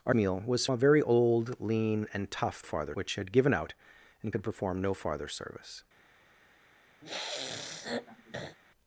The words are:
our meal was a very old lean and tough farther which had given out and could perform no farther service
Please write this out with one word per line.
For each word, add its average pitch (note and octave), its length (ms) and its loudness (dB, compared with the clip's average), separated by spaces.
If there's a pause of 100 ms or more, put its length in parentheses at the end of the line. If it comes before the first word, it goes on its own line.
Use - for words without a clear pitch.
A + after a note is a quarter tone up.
our B2 100 4
meal F#2+ 320 4
was B2 240 0
a C3 80 0
very C#3+ 240 6
old A#2+ 600 4
lean G#2+ 520 0
and G2 180 -4
tough - 360 -4
farther D2+ 340 -4
which - 220 -4
had F#2+ 160 -6
given B2+ 200 6
out E2 220 -2 (480)
and G#2+ 100 -4
could G2 140 -4
perform F#2+ 380 -2
no G2 120 0
farther D2+ 340 -4
service - 560 -12 (3000)